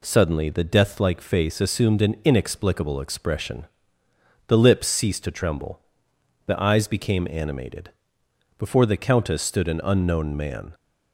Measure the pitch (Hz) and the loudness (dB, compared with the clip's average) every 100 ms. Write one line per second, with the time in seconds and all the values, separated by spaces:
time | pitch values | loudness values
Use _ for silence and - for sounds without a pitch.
0 | - 120 87 80 78 80 82 104 101 - | 2 2 4 2 -2 -4 2 2 2 0
1 | 95 87 - 95 80 - 98 - 117 107 | -2 -2 -2 0 0 -2 -4 2 2 4
2 | 104 - - 117 - - 101 87 76 69 | 2 2 2 2 0 -4 -2 -2 -4 -6
3 | 67 - 85 76 - 60 71 _ _ _ | -8 -8 -6 -6 -6 -12 -14 _ _ _
4 | _ _ _ _ - 113 120 110 - - | _ _ _ _ 2 6 6 6 0 -2
5 | 107 - - - 87 73 - - _ _ | -4 -4 -8 -6 -4 -4 -8 -14 _ _
6 | _ _ _ _ - 95 101 107 104 104 | _ _ _ _ -6 -2 2 2 0 -6
7 | - 95 87 80 76 67 62 64 - _ | -2 -2 -2 -4 -4 -6 -10 -14 -18 _
8 | _ _ _ _ _ _ 104 131 117 98 | _ _ _ _ _ _ 0 2 2 0
9 | - 123 - 78 - 104 82 82 - 98 | 2 0 2 -4 -2 -2 -2 -2 0 0
10 | 90 82 76 73 73 57 50 - _ _ | 2 0 -2 -4 -6 -8 -12 -20 _ _
11 | _ | _